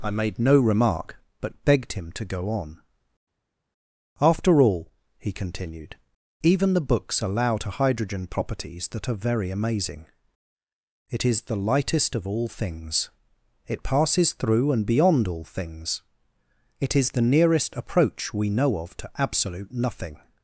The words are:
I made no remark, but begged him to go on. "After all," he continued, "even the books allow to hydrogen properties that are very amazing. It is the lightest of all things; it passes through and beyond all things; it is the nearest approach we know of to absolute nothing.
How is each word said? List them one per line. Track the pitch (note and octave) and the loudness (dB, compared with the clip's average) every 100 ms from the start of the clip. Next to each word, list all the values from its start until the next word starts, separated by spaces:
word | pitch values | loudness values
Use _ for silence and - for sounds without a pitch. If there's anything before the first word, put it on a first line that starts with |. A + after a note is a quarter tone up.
I | A2 | -4
made | G#2 A2 G2+ | -2 -2 0
no | B2 C#3+ | 4 6
remark, | A#2 G#2 A#2 E2 - - _ _ | 6 4 2 0 -6 -14 _ _
but | - - | -10 -2
begged | - C#3+ B2+ | 2 2 0
him | - E2+ | -8 -8
to | - | -8
go | G2+ F#2 F#2+ | -6 -4 -2
on. | A2 D#2 D#2+ _ _ _ _ _ _ _ _ _ _ _ _ _ _ | -4 -6 -14 _ _ _ _ _ _ _ _ _ _ _ _ _ _
"After | D3+ E3 F#3 D#3 | 2 4 4 6
all," | A#2+ F2+ D#2+ _ _ _ | 6 4 -6 _ _ _
he | G#2 | -8
continued, | - F#2 - E2+ D#2+ D2+ - _ _ _ _ | -4 -6 -6 -8 -10 -14 -20 _ _ _ _
"even | D#3+ F3+ F#3+ | 2 4 2
the | F#3 C#3 | 0 2
books | A2+ - - | 0 0 -6
allow | G2 G#2 A#2+ | -2 0 0
to | A2 A2 | -2 -4
hydrogen | - C3+ A#2 G2+ G2 F#2 | 0 0 0 -4 -6 -4
properties | - - G#2+ - E2+ - | -4 -4 -6 -8 -10 -8
that | A2+ - | -6 -4
are | G#2+ A#2 | -4 -2
very | A#2 F#2 | -2 -2
amazing. | F#2+ A2+ A2 F#2+ D2+ D#2+ _ _ _ _ _ _ _ _ _ _ | -2 -2 -2 -4 -8 -16 _ _ _ _ _ _ _ _ _ _
It | A#2+ | -2
is | B2 G#2 | 0 0
the | - G#2+ | -2 -4
lightest | G2+ C3+ C#3 D#3+ - | 0 0 0 -2 -2
of | A#2 F#2+ | -4 -4
all | A2 A#2 | -4 -4
things; | - G2 D#2+ D#2+ - - _ _ _ _ _ - | -4 -6 -6 -6 -6 -6 _ _ _ _ _ -8
it | A2+ - | -6 0
passes | C3+ D#3 - E3+ | 0 2 2 0
through | - A2+ A2+ C#3+ | -2 2 2 2
and | B2 | 0
beyond | G#2 A#2 F3+ D3 F#2+ | 2 4 4 4 2
all | E2 | -4
things; | E2 - E2+ D#2+ E2 - _ _ _ _ _ _ _ _ | -8 -8 -8 -8 -8 -8 _ _ _ _ _ _ _ _
it | C#3 | 0
is | C#3+ B2+ | 2 2
the | B2 A#2 | 2 4
nearest | C#3+ E3 E3 - | 4 4 2 -2
approach | - - - C3+ - - | -8 0 2 2 0 -6
we | G#2+ G#2 | -2 -2
know | G#2 C#3+ F2+ | 0 0 0
of | E2+ - | -6 -12
to | - | -12
absolute | - C#3 - G2 F2+ G2+ | -4 -2 -2 -4 -6 -8
nothing. | B2 A#2+ - E2+ D2 _ _ | -4 -4 -4 -10 -12 _ _